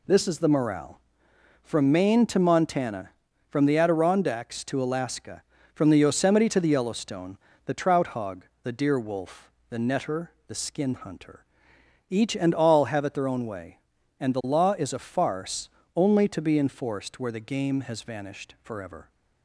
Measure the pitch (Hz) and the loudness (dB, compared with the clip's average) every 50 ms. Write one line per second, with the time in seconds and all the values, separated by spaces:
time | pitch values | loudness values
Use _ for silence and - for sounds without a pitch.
0 | _ - 185 196 - 202 160 - 160 151 147 139 123 113 95 82 67 71 - _ | _ 4 2 2 2 0 -4 0 2 2 2 2 0 -2 -6 -8 -10 -14 -18 _
1 | _ _ _ _ _ _ _ _ _ _ _ _ _ - - 156 139 139 147 170 | _ _ _ _ _ _ _ _ _ _ _ _ _ -2 0 2 4 4 4 4
2 | 190 208 220 240 233 - - 196 180 175 170 165 160 - - 143 127 117 104 95 | 4 4 4 4 4 4 2 2 4 4 4 4 4 2 -2 -4 -4 -4 -6 -10
3 | 95 - _ _ _ _ _ _ _ _ - 147 143 143 151 156 165 170 170 156 | -12 -14 _ _ _ _ _ _ _ _ 0 2 4 4 4 4 4 2 4 2
4 | 165 170 185 202 180 147 117 117 120 _ - - - - - 135 131 127 127 131 | 2 2 2 2 0 -2 -4 -4 -8 _ -14 -16 -10 -6 -4 -4 -2 -2 -2 -4
5 | 127 120 - - _ 104 92 85 _ _ _ _ _ _ _ - 156 151 151 147 | -4 -6 -8 -12 _ -16 -18 -18 _ _ _ _ _ _ _ 2 4 6 6 6
6 | 147 147 143 - - 190 202 214 226 214 - 196 170 160 147 135 120 117 110 - | 6 4 2 2 2 4 4 4 4 2 2 0 2 2 2 0 0 -4 -6 -10
7 | - - 110 92 90 92 95 _ _ _ _ _ _ - 135 - - 185 180 175 | -12 -12 -12 -12 -12 -14 -14 _ _ _ _ _ _ -10 -8 -2 2 4 4 4
8 | 170 - - 120 104 95 92 90 - _ _ _ _ 123 120 - 143 147 143 131 | 2 0 -4 -8 -8 -8 -10 -12 -18 _ _ _ _ -10 -4 -2 0 0 0 0
9 | 110 107 104 98 90 - - - - _ _ _ _ _ 120 113 117 120 135 135 | -2 -6 -8 -8 -8 -12 -16 -20 -20 _ _ _ _ _ -6 -4 -2 0 -2 -2
10 | - - 151 165 170 - _ _ _ _ 147 - - - _ - 143 131 123 - | -2 -4 -6 -6 -8 -10 _ _ _ _ -10 -10 -10 -8 _ -4 -4 -4 -4 -6
11 | - 101 87 - - - - - _ _ _ _ _ _ _ _ _ _ _ _ | -10 -16 -16 -16 -18 -20 -20 -20 _ _ _ _ _ _ _ _ _ _ _ _
12 | _ _ 185 196 233 - - 196 180 170 165 - 160 165 160 151 139 113 151 147 | _ _ 0 0 0 0 0 0 0 0 2 4 4 6 6 6 4 2 -2 -2
13 | 139 143 _ 147 135 135 131 123 120 113 101 90 85 87 _ _ _ _ _ _ | -2 -2 _ -4 -4 -4 -4 -4 -6 -8 -10 -12 -14 -16 _ _ _ _ _ _
14 | _ _ _ _ 147 131 123 131 123 127 143 160 180 190 202 185 151 127 - - | _ _ _ _ -4 -2 -2 -2 -2 0 0 2 2 2 0 -2 -4 -6 -6 -10
15 | - - - 180 175 127 98 92 92 - - - - _ _ _ _ _ _ 165 | -12 -6 -2 -2 0 0 -2 -6 -8 -10 -10 -12 -12 _ _ _ _ _ _ 2
16 | 180 208 208 208 208 202 - 175 156 160 151 151 143 131 - - 139 117 104 95 | 4 4 4 4 2 2 0 -4 -2 0 2 2 0 -2 -2 -6 -8 -8 -8 -8
17 | - - - - 123 120 113 113 110 - 139 135 139 139 135 139 127 - 117 104 | -10 -14 -12 -8 -8 -8 -8 -8 -10 -8 -6 -4 -2 -2 -2 -4 -4 -6 -10 -10
18 | - - 113 104 98 95 92 - - - - _ _ - 117 104 95 87 85 78 | -10 -12 -12 -12 -12 -12 -14 -16 -18 -20 -20 _ _ -12 -12 -10 -10 -12 -16 -18
19 | - _ _ _ _ _ _ _ | -20 _ _ _ _ _ _ _